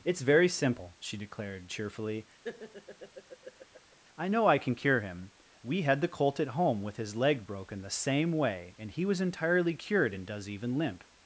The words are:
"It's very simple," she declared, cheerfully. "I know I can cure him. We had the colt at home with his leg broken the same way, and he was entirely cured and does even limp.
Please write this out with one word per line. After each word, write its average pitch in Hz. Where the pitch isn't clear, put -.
"It's 175
very 147
simple," 117
she -
declared, 98
cheerfully. 107
"I 170
know 214
I 151
can 123
cure 135
him. 92
We 165
had 143
the 170
colt 143
at 139
home 127
with 104
his 107
leg 127
broken 98
the 98
same 143
way, 98
and 107
he 170
was 196
entirely 175
cured 151
and 95
does 104
even 110
limp. 123